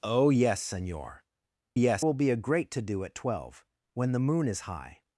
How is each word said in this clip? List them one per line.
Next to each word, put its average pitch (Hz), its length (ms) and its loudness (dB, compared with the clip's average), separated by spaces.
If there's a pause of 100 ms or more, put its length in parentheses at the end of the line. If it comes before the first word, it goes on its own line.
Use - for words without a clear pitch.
"Oh, 123 280 4
yes, 120 320 4
senor, 90 600 -8 (500)
yes 120 320 4
will 156 140 2
be 139 160 2
a 120 60 2
great 139 340 -2
to 131 100 -6
do 98 240 -4
at 87 100 -14
twelve, 78 520 -8 (260)
when 123 200 -2
the 123 120 2
moon 151 240 2
is 98 120 -4
high. 71 420 -12 (140)